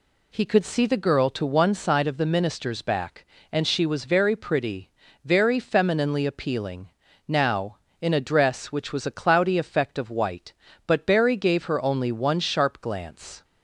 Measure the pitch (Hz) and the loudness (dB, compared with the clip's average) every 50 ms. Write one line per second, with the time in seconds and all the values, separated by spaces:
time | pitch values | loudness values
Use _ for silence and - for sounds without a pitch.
0 | _ _ _ _ _ _ - - 214 - - 214 175 - - - 240 226 262 202 | _ _ _ _ _ _ -4 -4 -4 2 2 2 2 2 0 0 0 2 0 0
1 | - 190 151 135 131 135 _ - 156 139 135 156 170 196 208 - - 185 151 143 | 2 2 4 4 4 2 _ -2 -4 0 2 4 4 4 2 -2 0 0 2 2
2 | 147 151 143 139 160 156 165 175 175 160 - - - 127 117 - - - 107 95 | 2 0 -2 -2 -2 0 0 0 0 -2 -4 -4 -6 -6 -6 -6 -4 -2 -2 -2
3 | 87 90 _ - _ _ _ - - _ - 156 160 - - - 170 156 151 139 | -4 -8 _ -20 _ _ _ -20 -16 _ -4 -2 -2 0 0 0 0 0 -2 -4
4 | 127 131 175 185 202 208 220 214 - - 165 139 120 113 98 95 90 _ _ _ | -2 0 0 2 2 0 -2 -4 -2 -2 -2 -2 -2 -4 -8 -8 -12 _ _ _
5 | _ - _ _ _ 135 175 190 214 233 247 254 - - - 196 185 185 165 156 | _ -20 _ _ _ 2 2 4 4 2 2 -2 -4 0 2 2 2 4 2 0
6 | 147 143 147 143 143 143 - - - 143 127 117 104 95 90 90 98 - _ _ | 0 0 0 0 -2 -2 -4 -6 -6 -4 -4 -4 -4 -6 -8 -12 -16 -20 _ _
7 | _ _ _ _ _ - 151 147 139 123 110 98 95 104 - _ _ _ _ _ | _ _ _ _ _ -2 0 2 2 2 0 -2 -4 -6 -12 _ _ _ _ _
8 | - 165 165 147 131 - 147 156 139 131 123 - - - - 147 - - - 139 | -2 -2 -2 -2 -2 2 4 4 4 4 2 -4 -12 -6 -6 -6 -6 -4 -8 -6
9 | - 143 _ - - 180 165 170 180 180 185 175 151 - - 156 139 _ _ 143 | -6 -6 _ -2 2 4 4 4 4 2 0 -2 -2 0 -2 -2 -2 _ _ -8
10 | 123 110 117 113 110 95 90 85 _ - _ _ _ - - _ _ - 165 156 | -8 -4 -2 -2 -2 -2 -2 -8 _ -20 _ _ _ -20 -20 _ _ -2 -2 0
11 | _ - 190 214 233 247 254 196 208 185 170 170 - - 156 139 - 139 135 135 | _ 2 2 4 4 2 0 0 0 0 0 0 0 -2 -4 0 0 0 0 0
12 | 127 123 117 110 123 143 156 175 170 - - 160 143 139 _ - - 117 104 92 | -2 -2 -2 -2 -2 0 0 0 -2 -2 0 0 0 0 _ -6 -8 -6 -6 -6
13 | 87 80 - - - - - - _ _ _ _ | -8 -12 -14 -18 -18 -18 -18 -20 _ _ _ _